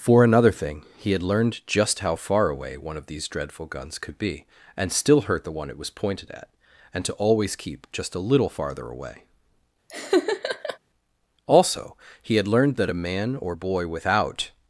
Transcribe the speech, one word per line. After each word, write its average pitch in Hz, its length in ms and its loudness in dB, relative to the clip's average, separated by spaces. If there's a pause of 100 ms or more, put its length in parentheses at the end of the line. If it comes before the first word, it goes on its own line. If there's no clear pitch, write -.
For 120 220 8
another 117 280 8
thing, 78 320 -8 (140)
he - 140 -2
had 95 100 0
learned 107 460 0
just - 320 0
how 90 160 0
far 98 340 2
away 67 260 -8
one 78 220 -10
of 73 80 -12
these 76 220 -10
dreadful 78 400 -8
guns 69 320 -10
could - 180 -12
be 90 300 -6 (280)
and 95 160 -4
still 147 300 4
hurt 87 220 -2
the 85 80 -10
one 76 180 -8
it 64 80 -12
was 73 140 -10
pointed - 400 -6
at, - 160 -16 (440)
and 92 140 -6
to - 80 -4
always 104 420 2
keep - 360 -12
just - 240 -10
a 90 100 -4
little 117 240 4
farther 67 380 -8
away. 62 380 -14 (2250)
Also - 500 2 (240)
he - 140 -2
had 101 140 4
learned 131 300 4
that 95 120 0
a 87 80 -4
man 95 380 -4
or 87 180 -6
boy 87 380 -2
without 82 600 -2 (180)